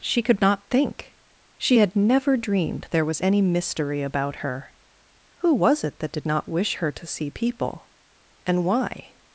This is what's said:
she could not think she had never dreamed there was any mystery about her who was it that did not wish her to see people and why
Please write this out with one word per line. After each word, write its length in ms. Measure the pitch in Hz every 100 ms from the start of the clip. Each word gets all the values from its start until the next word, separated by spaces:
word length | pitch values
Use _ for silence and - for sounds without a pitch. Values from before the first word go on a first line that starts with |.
she 200 | - 247
could 200 | 233 220
not 280 | 196 202 _
think 460 | 254 294 - - _ _ _ _ _
she 220 | - 240
had 180 | 202
never 420 | 202 208 262 277 262
dreamed 500 | 226 196 165 - -
there 160 | 165
was 160 | 156 160
any 200 | 190 202
mystery 600 | 190 175 - - 143 147
about 320 | 139 139 139 139
her 400 | 143 127 - _ _ _ _ _ _ _
who 160 | 349
was 300 | 247 180 302
it 160 | 151 -
that 120 | 151
did 160 | 156 151
not 240 | 151 -
wish 260 | 165 214 -
her 160 | 160
to 160 | - 165
see 220 | - 147
people 580 | - 233 240 123 - _ _ _ _ _ _ -
and 200 | 180 175
why 500 | 233 247 - - _ _